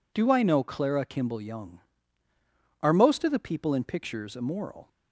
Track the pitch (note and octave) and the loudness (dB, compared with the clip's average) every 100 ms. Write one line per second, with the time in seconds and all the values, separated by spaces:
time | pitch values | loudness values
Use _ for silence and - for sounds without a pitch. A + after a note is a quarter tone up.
0 | _ - A3+ C4 G#3 D3 B2+ - C#3 C#3+ | _ 0 2 4 4 4 2 -2 0 0
1 | C3 - B2 A2+ G#2 A2+ F#2+ F2 _ _ | -2 -4 -4 -4 -8 -10 -14 -18 _ _
2 | _ _ _ _ _ _ _ _ D3+ E3+ | _ _ _ _ _ _ _ _ 2 6
3 | C4 - D#4+ C#4+ - D#3+ D#3 C3+ - F3 | 6 4 -2 -2 -4 -4 -2 -2 -2 -8
4 | - A2+ G#2 B2 B2 F#3+ F#3+ - - _ | -8 -10 -10 -8 -6 -6 -10 -12 -20 _
5 | _ | _